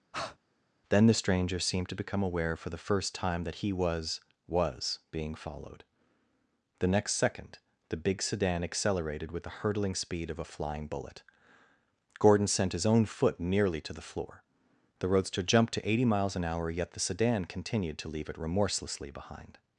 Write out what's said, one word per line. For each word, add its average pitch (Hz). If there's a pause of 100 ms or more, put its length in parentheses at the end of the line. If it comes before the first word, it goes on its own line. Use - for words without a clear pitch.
(880)
Then 104
the 113
stranger 92
seemed 92
to 95
become 101
aware 85
for -
the 87
first -
time 87
that 80
he 104
was 82 (260)
was 80 (120)
being 78
followed. 73 (960)
The 92
next 98
second - (300)
the 90
big 95
sedan 90
accelerated 80
with 85
the -
hurtling 101
speed 82
of 78
a 78
flying 76
bullet. - (920)
Gordon 104
sent 98
his 87
own 110
foot -
nearly 90
to -
the -
floor. - (560)
The 95
roadster 95
jumped 113
to -
eighty 113
miles 98
an 90
hour, 82
yet 85
the -
sedan 104
continued 87
to 82
leave 76
it 76
remorselessly 80
behind. 69 (200)